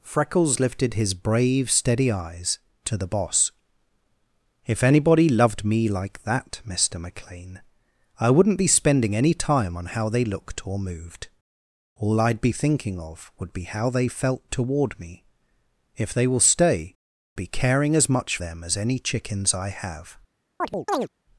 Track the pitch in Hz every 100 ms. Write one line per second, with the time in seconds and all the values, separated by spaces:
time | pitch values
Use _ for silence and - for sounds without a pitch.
0 | - 151 151 185 160 131 127 - 127 107
1 | 104 92 104 117 127 131 123 - 131 120
2 | 131 98 85 87 87 - _ _ - 101
3 | 90 104 85 - - _ _ _ _ _
4 | _ _ _ _ _ _ - 110 127 147
5 | 156 160 165 110 120 - 104 113 110 95
6 | 98 - - 123 - - 117 90 - 85
7 | 87 - - 87 92 92 - _ _ _
8 | _ - 117 139 196 185 190 - 151 139
9 | 110 107 147 165 - 143 95 85 87 113
10 | 110 120 117 98 - - - 98 95 85
11 | 85 - - _ _ _ _ _ _ _
12 | 107 110 113 117 123 - 147 147 107 92
13 | 80 80 - _ 87 95 87 107 123 127
14 | 123 - 131 131 _ - 123 143 135 -
15 | 85 87 _ _ _ _ _ _ _ -
16 | 110 123 127 127 - - 175 98 80 _
17 | _ _ _ - 90 - 127 135 147 160
18 | 143 127 - - 85 82 85 98 110 127
19 | - 110 - 101 98 95 98 - 98 78
20 | - - _ _ _ _ 339 190 254 339
21 | 208 _ _